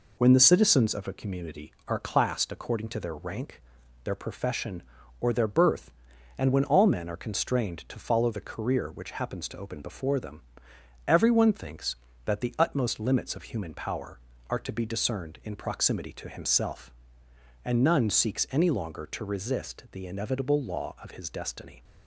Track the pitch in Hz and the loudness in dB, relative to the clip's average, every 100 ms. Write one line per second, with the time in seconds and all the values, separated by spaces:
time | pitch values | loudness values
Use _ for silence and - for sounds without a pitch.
0 | - - 123 127 - 180 214 139 110 107 | -20 4 8 8 8 6 6 6 4 0
1 | 98 - 104 90 82 76 76 _ - 110 | -6 -6 -6 -4 -6 -8 -14 _ -4 -4
2 | - 143 113 - - 95 - 113 107 - | 2 2 2 -2 -6 -6 -2 -2 -2 -6
3 | 85 78 90 101 147 - - - - - | -6 -6 -6 -6 -8 -14 -20 -20 -20 -10
4 | - 98 - - 127 - 110 90 - - | -6 -4 -6 -4 -4 -4 -6 -8 -12 -20
5 | - - 123 117 110 156 175 - - - | -20 -2 0 2 2 4 4 2 -8 -20
6 | - - - - 131 135 - 151 214 120 | -20 -20 -16 0 2 4 4 6 6 2
7 | 85 82 113 101 - 123 104 85 - 107 | -2 -6 -6 -6 0 0 0 -6 -12 -16
8 | - 113 120 110 - - 110 131 78 87 | 0 2 2 -2 -10 -4 0 0 -2 -8
9 | 90 - 127 90 - - 98 76 71 - | -10 -6 -6 -6 -8 -10 -10 -10 -10 -6
10 | 131 139 73 76 - - - - - - | -2 -2 -4 -14 -20 -20 -20 -20 -20 -10
11 | - 170 226 226 226 - 78 76 - - | 2 4 6 6 4 2 -6 -8 -10 -10
12 | - - - 104 120 - 165 143 123 - | -18 -8 -2 0 -2 0 0 0 -2 -2
13 | 110 131 - - - 113 87 80 - 85 | 0 0 0 -10 -8 -6 -6 -6 -6 -6
14 | 69 - - - - 123 - 110 117 113 | -6 -14 -20 -20 -4 -4 -2 -4 -4 -2
15 | - 107 80 - 107 104 113 - - 107 | -2 -2 -6 -10 -10 -6 -6 0 0 0
16 | - - - - 78 - 104 - - - | -4 -10 -12 -8 -2 0 0 -6 -16 -20
17 | - - - - - - 131 120 139 165 | -20 -20 -20 -20 -20 -10 -2 2 4 4
18 | 110 - 110 104 - 135 180 113 82 80 | 4 2 0 -2 -2 2 2 2 -4 -8
19 | 78 - 101 98 104 123 - - - 98 | -10 -8 -4 -4 -2 -4 -4 -16 -14 -10
20 | 92 98 107 131 131 147 113 85 73 - | -8 -6 -4 -2 0 0 0 -4 -6 -8
21 | - - 90 90 - - - - - - | -14 -12 -10 -8 -8 -10 -16 -18 -20 -20